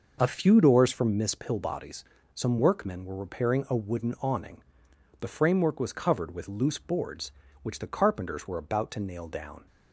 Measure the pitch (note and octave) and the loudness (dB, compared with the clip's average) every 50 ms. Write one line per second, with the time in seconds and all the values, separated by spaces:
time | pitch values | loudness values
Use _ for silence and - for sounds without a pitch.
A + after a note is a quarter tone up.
0 | _ _ _ - B2+ - - - - F#3 G#3+ A3+ E3+ C#3+ A#2+ B2 B2+ A#2+ - - | _ _ _ 0 0 0 0 2 6 8 8 10 10 8 8 8 6 6 2 0
1 | B2 A2 G2+ G#2 A2 G2+ - _ - - A#2+ G2+ E2+ D#2 D#2 C#2+ - D2 D2 - | 0 0 2 0 -2 -2 -4 _ -4 -4 -4 -4 -4 -6 -6 -8 -10 -14 -16 -16
2 | - _ _ _ _ _ _ - - B2 B2 A2+ B2 E3+ G3 G3 - G2 F2+ F2+ | -18 _ _ _ _ _ _ -4 -2 0 2 4 4 2 2 2 -6 -8 -8 -8
3 | F#2 F#2 F#2+ F#2+ G2 F#2+ - - B2 A#2+ B2+ C3+ C3+ - B2+ A#2 G#2 G2+ A#2 G#2+ | -8 -8 -8 -8 -8 -10 -4 -2 0 0 0 0 0 -2 -2 -2 -2 -2 -4 -2
4 | A2+ A#2 A#2 - - C3+ C3 G2+ - - - - _ _ _ _ _ _ _ _ | -2 -4 -6 -4 -4 -4 -4 -4 -6 -10 -18 -20 _ _ _ _ _ _ _ _
5 | _ _ _ _ - A#2 - - D#3 E3 F#3 F#3+ F3 D#3 D3 - B2+ A2 - - | _ _ _ _ -10 -10 0 2 2 4 4 4 2 0 0 -2 -6 -6 -6 -2
6 | - E3+ D3+ G2 E2+ D#2 E2+ F2 E2+ - G2+ G#2 B2 D3+ D3 - _ - F3 F3 | 0 0 0 0 -2 -8 -8 -10 -10 -8 -2 0 0 0 0 -4 _ -4 -4 -4
7 | C3+ D2+ - - - - _ - _ - _ - - A2+ G#2 - - - - - | -4 -6 -8 -12 -14 -16 _ -20 _ -20 _ -10 -10 -10 -8 -8 -10 -10 0 2
8 | F#3+ G#3+ G#3 - F#2 E2 D2+ D2 - - F2+ E2 D#2 - G#2+ G#2+ A2+ - - A2+ | 2 2 2 0 -6 -6 -8 -8 -8 -6 -6 -6 -4 -2 -2 -2 -2 -2 -6 -6
9 | G2+ F#2+ F2+ F2 E2+ D#2+ D#2+ D#2 D2+ D2 D2 C#2+ - _ _ _ _ _ | -6 -6 -8 -10 -10 -8 -8 -10 -10 -10 -16 -18 -20 _ _ _ _ _